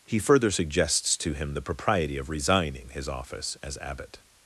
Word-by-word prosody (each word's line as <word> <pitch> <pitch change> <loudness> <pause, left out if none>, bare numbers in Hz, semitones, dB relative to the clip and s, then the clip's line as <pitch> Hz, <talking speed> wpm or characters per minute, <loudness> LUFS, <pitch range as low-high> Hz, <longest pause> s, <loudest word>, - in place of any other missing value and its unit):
He 110 - -1
further 115 0 +5
suggests 85 -6 +3
to - - -3
him 75 -2 -6
the 75 - -5
propriety 75 0 -1
of 70 -1 -8
resigning 75 -3 0
his - - -9
office 65 +1 -7
as 70 -1 -9
abbot. - - -12
75 Hz, 175 wpm, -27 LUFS, 70-95 Hz, -, further